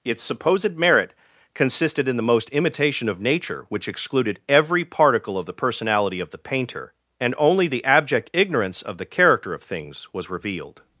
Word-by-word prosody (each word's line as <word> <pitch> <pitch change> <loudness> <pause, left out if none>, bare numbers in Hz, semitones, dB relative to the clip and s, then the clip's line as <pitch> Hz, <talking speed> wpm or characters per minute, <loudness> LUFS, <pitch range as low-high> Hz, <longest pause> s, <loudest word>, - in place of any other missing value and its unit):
Its 115 -1 -3
supposed 190 -1 0
merit 175 +1 +4 0.4
consisted 145 +1 0
in 130 -2 0
the 115 - -2
most 115 0 +2
imitation 145 -4 0
of 100 -3 -4
Nature, 140 +10 -2
which - - -6
excluded 125 -6 -2
every 155 +5 +4
particle 150 - +2
of 95 - -5
the - - -10
personality 105 -6 -1
of 90 - -7
the - - -14
painter, 130 -2 -6 0.3
and 125 0 -1
only 170 +5 +4
the 125 -7 -4
abject 140 +2 +3
ignorance 165 - 0
of - - -10
the - - -8
character - - +3
of - - -10
things 75 -2 -11
was - - -9
revealed. 100 -4 -8
130 Hz, 175 wpm, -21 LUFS, 110-155 Hz, 0.4 s, merit